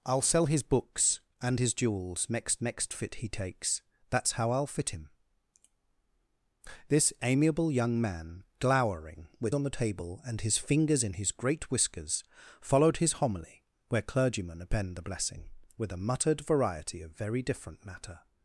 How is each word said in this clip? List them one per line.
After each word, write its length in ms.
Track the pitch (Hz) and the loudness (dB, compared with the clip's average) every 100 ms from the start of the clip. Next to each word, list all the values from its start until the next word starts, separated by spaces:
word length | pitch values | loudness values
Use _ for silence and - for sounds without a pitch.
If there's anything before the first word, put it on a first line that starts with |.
I'll 200 | - 131 | 0 2
sell 240 | - 165 160 | 4 4 4
his 160 | 151 | 2
books 560 | - 127 - - - - _ _ | 4 2 2 0 2 2 _ _
and 160 | 123 123 | -2 2
his 160 | 123 | 0
jewels 520 | - 120 98 90 87 - | 2 0 0 -4 -4 -2
next 360 | 113 - - | -2 -2 -2
next 360 | 120 - - | -2 -2 -8
fit 220 | - 107 | -6 -8
he 120 | - 110 | -6 -8
takes 540 | - 92 - - - _ _ _ | -6 -6 -6 -4 -4 _ _ _
that's 220 | 123 - | 0 0
how 180 | - 117 | 0 0
I'll 160 | 127 143 | 0 -2
fit 220 | - - | -4 -4
him.' 200 | 82 73 _ _ _ _ _ _ _ _ _ _ _ _ _ _ _ - - - | -8 -14 _ _ _ _ _ _ _ _ _ _ _ _ _ _ _ -18 -18 2
This 240 | 147 - - | 4 4 0
amiable 480 | 120 131 156 151 165 | 2 4 4 4 0
young 300 | 127 120 117 | 2 2 2
man, 420 | 110 85 80 87 - _ | 0 -2 -10 -14 -18 _
glowering, 720 | 127 135 117 85 78 82 82 _ | 2 4 2 -2 -10 -16 -18 _
with 160 | 117 | -2
on 100 | 143 | 0
the 80 | 139 | -2
table 500 | - 113 92 87 92 123 | 0 -2 -2 -8 -10 -8
and 160 | 110 | -4
his 160 | 107 - | 0 -2
fingers 460 | - 147 156 147 | 2 4 4 4
in 100 | 113 | 0
his 180 | 85 98 | -2 -6
great 380 | - 123 156 - | -2 -2 -2 -2
whiskers, 540 | 127 - 87 76 - - - - - | 0 0 -4 -6 -8 -8 -20 -20 -20
followed 380 | - 139 160 - | 2 6 6 4
his 160 | 165 | 0
homily, 500 | - 135 95 - - _ _ _ | 2 0 0 -8 -20 _ _ _
where 140 | 117 | -2
clergymen 600 | - 131 131 110 87 85 | 0 2 2 0 -6 -10
append 340 | 87 110 95 90 | -2 0 0 -8
the 80 | |
blessing, 480 | 85 95 - - - - - - | -10 -6 -6 -8 -14 -16 -18 -8
with 140 | 104 | -6
a 60 | 90 | -4
muttered 440 | 104 127 160 147 | -2 0 2 0
variety 600 | 147 151 110 80 - 113 | 0 2 2 -2 -10 -12
of 120 | 80 - | -14 -8
very 280 | 107 123 | -4 -2
different 420 | 127 131 - 80 101 | -2 -6 -8 -14 -16
matter. 400 | 90 - 87 _ _ | -14 -16 -16 _ _